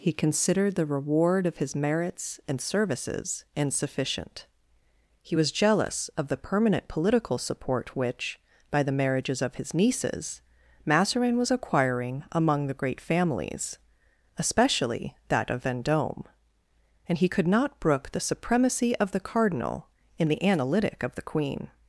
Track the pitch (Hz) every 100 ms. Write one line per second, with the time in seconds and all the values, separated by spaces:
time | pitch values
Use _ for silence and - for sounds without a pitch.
0 | 170 - 156 147 - 180 202 185 156 143
1 | 147 151 170 190 175 - 139 143 147 160
2 | 175 - - - - 131 - 196 208 123
3 | - - - - - - 143 - 147 -
4 | 131 - - - - _ _ _ _ _
5 | _ _ - 160 151 - 208 208 113 -
6 | - - 143 131 - 196 226 175 - 160
7 | 180 233 - 123 - - - 127 - -
8 | 123 - - - _ _ _ 147 139 139
9 | 135 131 131 131 123 - 131 156 220 -
10 | - 82 - - _ _ _ _ - 156
11 | 196 247 247 240 247 254 - 156 131 123
12 | 123 135 - 170 160 147 143 135 131 -
13 | - 170 175 110 57 - - - _ _
14 | _ _ _ - - - 262 - 120 113
15 | - _ _ 131 - 123 131 123 120 156
16 | 123 - - _ _ _ _ _ _ _
17 | - 165 180 - 165 214 285 _ 165 135
18 | - - - - - 240 254 - 240 240
19 | 202 190 - 233 220 151 64 62 - _
20 | _ - 160 151 190 180 127 185 208 -
21 | - - - 156 143 - - _